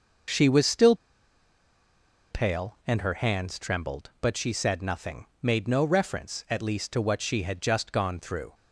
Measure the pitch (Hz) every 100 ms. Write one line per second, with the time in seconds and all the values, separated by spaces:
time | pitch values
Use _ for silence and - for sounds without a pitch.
0 | _ _ - - 143 139 - - 233 233
1 | _ _ _ _ _ _ _ _ _ _
2 | _ _ _ - 107 85 95 - - 113
3 | 95 87 117 98 92 - - 90 73 69
4 | - _ 120 - 123 104 110 92 95 87
5 | 95 64 - _ 120 113 104 131 151 185
6 | 185 - - - - 113 110 104 - 123
7 | 107 104 - 117 90 90 - 113 - -
8 | 95 90 - 85 62 _ _